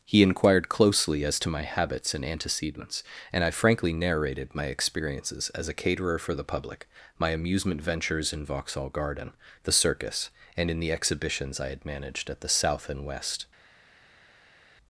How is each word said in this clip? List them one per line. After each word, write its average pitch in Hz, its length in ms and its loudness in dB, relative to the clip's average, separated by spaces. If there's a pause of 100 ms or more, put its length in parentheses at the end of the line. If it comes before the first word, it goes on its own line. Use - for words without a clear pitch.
He 104 180 10
inquired 95 460 6
closely 90 540 4
as 73 160 0
to - 100 -2
my 76 120 -2
habits 73 520 -2
and 73 120 -4
antecedents, - 760 -6 (280)
and 87 120 0
I 82 80 2
frankly 110 420 4
narrated 76 600 0
my 73 120 -4
experiences 69 880 -4
as - 140 -6
a 80 60 -6
caterer 90 460 0
for - 140 -4
the 73 100 -4
public, - 440 -8 (300)
my 82 120 0
amusement 85 520 0
ventures 80 520 -2
in 76 120 -6
Vauxhall 69 440 -6
Garden, 73 440 -6 (300)
the - 80 0
circus, - 600 2 (260)
and 87 120 0
in 82 100 -2
the 80 120 0
exhibitions 73 680 -2
I 67 100 -4
had 67 160 -10
managed 69 440 -8
at 67 120 -8
the - 80 -6
South - 400 0
and 69 160 -8
West. - 400 -8 (1500)